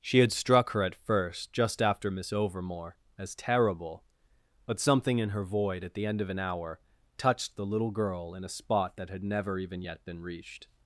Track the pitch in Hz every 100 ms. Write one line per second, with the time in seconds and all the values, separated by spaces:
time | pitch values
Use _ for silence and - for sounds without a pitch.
0 | - 127 120 - - 127 120 107 92 -
1 | - 104 87 - - - 113 - 110 101
2 | 101 95 92 104 104 92 90 87 85 _
3 | _ - 98 - - 123 110 85 82 80
4 | _ _ _ _ _ _ - 110 - 135
5 | 131 120 110 104 95 104 101 90 90 -
6 | 107 107 95 95 92 90 82 80 _ _
7 | _ - 131 120 - - 101 107 113 104
8 | 104 90 85 92 92 - - 107 92 -
9 | 87 95 101 104 98 95 92 92 90 80
10 | - 85 87 85 - - - _